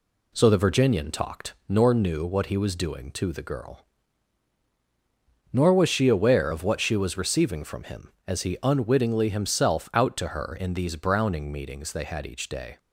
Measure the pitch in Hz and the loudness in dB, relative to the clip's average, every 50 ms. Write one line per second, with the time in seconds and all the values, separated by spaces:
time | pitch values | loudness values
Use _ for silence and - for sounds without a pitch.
0 | _ _ _ _ _ _ _ - 123 113 104 92 95 95 90 - 131 135 117 82 | _ _ _ _ _ _ _ 4 6 6 6 6 4 2 4 4 4 4 2 0
1 | 73 - - - - - - _ - - - _ _ - 95 104 117 123 120 117 | -2 -6 -6 -6 -6 -6 -6 _ -14 -16 -16 _ _ 0 2 4 4 6 4 4
2 | 101 87 80 76 82 87 92 98 95 - 98 98 104 101 90 85 90 78 69 67 | 2 2 0 -2 -2 0 0 -2 0 0 0 0 0 -2 -2 -4 -6 -6 -6 -8
3 | 64 69 - - 101 90 76 - - - 76 62 - - - - _ _ _ _ | -12 -12 -6 -4 -4 -4 -4 -6 -8 -8 -8 -8 -8 -14 -16 -18 _ _ _ _
4 | _ _ _ _ _ _ _ _ _ _ _ _ _ _ _ _ _ _ _ _ | _ _ _ _ _ _ _ _ _ _ _ _ _ _ _ _ _ _ _ _
5 | _ _ _ _ _ _ _ _ _ _ - 120 147 180 185 185 170 - - - | _ _ _ _ _ _ _ _ _ _ 0 4 4 6 6 6 4 4 2 2
6 | 135 127 117 90 110 120 131 98 73 76 82 82 90 98 80 - - - 113 101 | 4 4 4 4 4 4 4 4 2 0 -4 -2 0 -2 0 0 0 0 0 0
7 | 98 90 - 95 92 - - 160 170 123 85 76 73 - - - - - 62 57 | 0 -2 -2 -4 -4 -2 0 0 0 0 -2 -8 -8 -10 -12 -12 -12 -12 -14 -16
8 | - - _ _ _ - 92 - - 95 90 - - 131 143 135 113 104 131 135 | -16 -20 _ _ _ -6 -6 -4 -2 -4 -4 -2 0 0 0 0 2 2 2 2
9 | 120 113 113 110 110 110 98 104 101 - - - 147 107 82 80 - - - 113 | 2 2 2 0 0 0 0 -2 -2 -2 -2 0 2 0 0 -2 -4 -2 0 2
10 | 127 - - - 90 80 - 76 - - 82 87 92 90 87 92 90 85 80 80 | 2 2 -2 -6 -8 -6 -6 -8 -8 -8 -8 -6 -6 -4 -4 -2 -4 -4 -6 -4
11 | - 95 95 104 110 107 87 76 73 73 73 71 69 69 69 71 73 - - 80 | 0 0 2 2 2 -2 -2 -4 -6 -6 -8 -8 -8 -10 -12 -12 -12 -10 -8 -8
12 | 73 - 82 73 67 - - - - - 76 67 62 57 - _ _ _ | -8 -6 -8 -8 -8 -10 -10 -10 -10 -8 -8 -10 -10 -12 -16 _ _ _